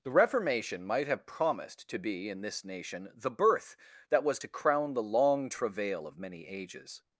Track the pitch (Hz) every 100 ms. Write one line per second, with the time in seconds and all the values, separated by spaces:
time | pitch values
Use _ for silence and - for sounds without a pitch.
0 | 131 139 220 254 175 120 - 90 92 120
1 | 135 131 - - 160 110 73 - - 113
2 | 107 92 101 95 104 - 95 92 85 90
3 | 98 - 127 117 208 - - - - -
4 | _ 147 143 131 - - 156 147 147 123
5 | 107 110 139 143 135 - 117 95 101 90
6 | 78 76 95 87 - 98 92 127 131 -
7 | _